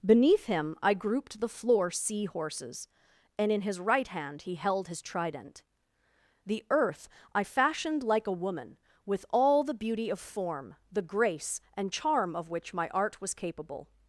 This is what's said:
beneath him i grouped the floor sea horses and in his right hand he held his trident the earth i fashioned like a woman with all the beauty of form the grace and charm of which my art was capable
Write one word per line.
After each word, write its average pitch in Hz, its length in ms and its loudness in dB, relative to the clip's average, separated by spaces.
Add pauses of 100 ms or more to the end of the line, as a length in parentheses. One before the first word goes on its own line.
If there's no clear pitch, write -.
beneath 240 420 8
him 160 360 -2
i 202 120 4
grouped 214 460 -4
the 233 80 -2
floor 214 440 2
sea 208 340 -4
horses 151 640 -8 (500)
and 214 140 2
in 208 100 2
his 196 180 -2
right 226 280 2
hand 147 360 -8
he 180 120 -6
held 190 320 0
his 170 140 -10
trident 151 640 -6 (840)
the 214 240 -4
earth 247 380 2 (260)
i 202 100 2
fashioned 302 640 0
like 220 240 2
a 196 40 -2
woman 175 460 -6 (280)
with 196 260 -2
all 277 320 6
the 269 100 -2
beauty 226 360 -4
of 185 100 -4
form 151 560 -6 (160)
the 196 100 -2
grace 185 600 -2 (140)
and 196 160 -4
charm 214 460 0
of 165 140 -6
which 170 240 -6
my 170 160 -2
art 208 320 -2
was 196 120 -6
capable 156 540 -10 (220)